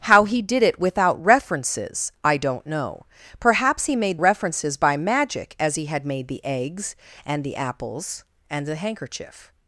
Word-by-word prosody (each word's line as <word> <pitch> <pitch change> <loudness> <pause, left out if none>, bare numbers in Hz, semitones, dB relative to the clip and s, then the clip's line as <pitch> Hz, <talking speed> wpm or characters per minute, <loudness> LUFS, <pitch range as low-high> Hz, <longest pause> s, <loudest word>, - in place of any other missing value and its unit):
How 205 -3 +10
he 235 +4 0
did 240 +3 +1
it - - +4
without 180 -2 +2
references 180 - +2
I 150 -1 +4
don't 135 -2 -3
know. 150 -4 -6 0.3
Perhaps 250 +5 +4
he 295 - 0
made 200 -7 0
references 175 -5 +1
by 145 -1 +3
magic 240 - -1
as 155 0 +1
he 155 -2 -5
had 145 -2 -4
made 135 -2 -6
the 135 - -9
eggs, 140 +10 -5 0.3
and 145 0 -3
the 140 - -7
apples, 130 -3 -6 0.3
and 145 0 -5
the 155 - -4
handkerchief. 215 +7 -9
160 Hz, 165 wpm, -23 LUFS, 145-210 Hz, 0.3 s, How